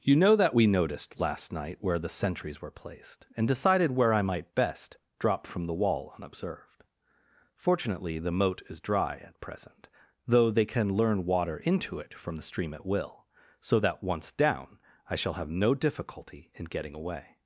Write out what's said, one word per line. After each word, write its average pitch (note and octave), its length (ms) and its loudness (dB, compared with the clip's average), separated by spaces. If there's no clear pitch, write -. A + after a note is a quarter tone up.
You C#3 120 6
know F#3+ 200 6
that F#3 200 2
we A#2 100 8
noticed F2 540 0
last D#2 340 -2
night D2+ 260 -6
where F2 200 0
the D#2+ 100 -4
sentries F2 500 -4
were D#2 120 -12
placed, - 560 -18
and A2+ 100 0
decided F3 440 2
where B2 240 4
I G#2 80 4
might F2+ 320 -4
best - 420 -2
drop G#2 260 0
from F2 220 -6
the E2+ 80 -2
wall E2+ 420 -2
unobserved. - 680 -14
Fortunately F#2 640 -2
the E2+ 140 -2
moat F#2 360 0
is D#2+ 140 -12
dry E2+ 360 -2
at - 220 -20
present, - 500 -16
though A#2+ 240 6
they G#2+ 160 4
can G#2 260 0
learn G2+ 360 2
water F2 300 0
into E3 420 -2
it - 160 -14
from E2 200 -8
the D#2 60 -10
stream D#2+ 320 -4
at D2 120 -14
will, F#2+ 420 -4
so - 200 2
that G2 240 0
once E2+ 280 -4
down F#2 480 -2
I - 80 -4
shall F2 180 -2
have D#2 180 -6
no G2+ 240 2
difficulty - 800 -8
in - 100 -10
getting D2+ 300 -8
away. D#2+ 500 -10